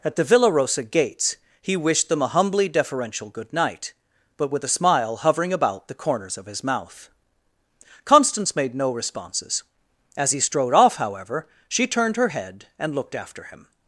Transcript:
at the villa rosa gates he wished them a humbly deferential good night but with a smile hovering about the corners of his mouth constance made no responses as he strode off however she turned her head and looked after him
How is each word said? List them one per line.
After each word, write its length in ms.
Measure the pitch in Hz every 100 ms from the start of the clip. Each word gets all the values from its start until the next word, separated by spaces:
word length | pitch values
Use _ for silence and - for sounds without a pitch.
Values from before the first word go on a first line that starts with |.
at 120 | 156
the 80 | 160
villa 280 | 147 240 240
rosa 320 | 156 131 -
gates 520 | 113 165 123 - - - _ _
he 140 | -
wished 340 | 190 156 151 -
them 120 | 156
a 60 | 127
humbly 400 | 165 196 196 196
deferential 600 | 156 135 135 120 - 107
good 240 | 113 107
night 400 | 156 151 87 - _ _ _ _ _
but 120 | 143
with 140 | 139
a 40 | 127
smile 500 | - 175 151 113 113
hovering 340 | 160 160 175
about 360 | 180 127 95 -
the 60 |
corners 440 | - 156 120 95 -
of 80 | 95
his 160 | 101
mouth 480 | 131 123 85 - - _ _ _ _ _ _ _ - -
constance 500 | - 294 - - 190
made 200 | 160 131
no 180 | 127 135
responses 720 | 117 - 104 90 - - - _ _ _ _ _ -
as 160 | 139
he 80 | 139
strode 340 | - 147 127
off 220 | 156 240 -
however 520 | 110 98 95 143 - _ _
she 200 | - 254
turned 280 | 240 226 220
her 140 | 247
head 380 | 139 92 95 - _
and 160 | 156
looked 200 | 139 123
after 300 | 127 95 -
him 240 | - - _ _